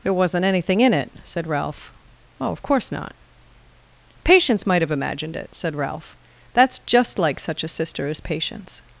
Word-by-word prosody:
"There 195 - 0
wasn't 180 -1 +1
anything 190 +2 +2
in 255 -2 +6
it," - - -1
said 170 -2 -6
Ralph. 145 -1 -5 0.5
"Oh; - - -3
of - - -9
course 275 -5 +1
not." - - -8 1.1
"Patience 345 - +6
might 180 -3 +3
have 160 -1 -1
imagined 155 +2 -4
it," - - -9
said 165 -4 -4
Ralph. 145 +2 -7 0.4
"That's 255 +1 +5
just 245 -3 +3
like 155 -6 +1
such 160 -1 -3
a - - -5
sister 160 -3 -3
as 150 0 -5
Patience." 175 +4 -5
175 Hz, 175 wpm, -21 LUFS, 155-205 Hz, 1.1 s, in